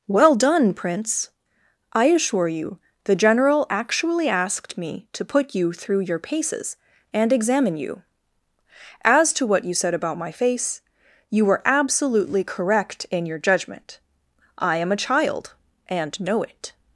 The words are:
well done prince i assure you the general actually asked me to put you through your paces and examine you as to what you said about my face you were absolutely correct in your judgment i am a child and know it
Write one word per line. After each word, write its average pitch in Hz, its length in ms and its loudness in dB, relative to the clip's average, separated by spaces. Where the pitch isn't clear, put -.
well 262 280 6
done 254 380 4
prince - 560 -6
i 226 120 4
assure 269 420 2
you 165 320 -6
the 196 100 4
general 254 540 4
actually 330 580 -2
asked 185 500 -4
me 175 360 -8
to 208 120 -6
put 277 300 0
you 170 180 0
through 196 280 -2
your 170 180 -4
paces - 580 -6
and 220 200 2
examine 233 440 0
you - 260 -8
as 302 300 4
to 262 140 -4
what 196 180 2
you 180 80 -4
said 175 200 -2
about 170 240 -4
my 165 140 -8
face 247 500 -4
you 214 160 2
were 196 200 4
absolutely 262 760 0
correct 196 680 -2
in 170 160 -4
your 160 140 -8
judgment - 600 -2
i 170 200 -2
am 175 140 -2
a 202 60 0
child - 560 -2
and 160 320 -6
know 196 240 -2
it - 300 -14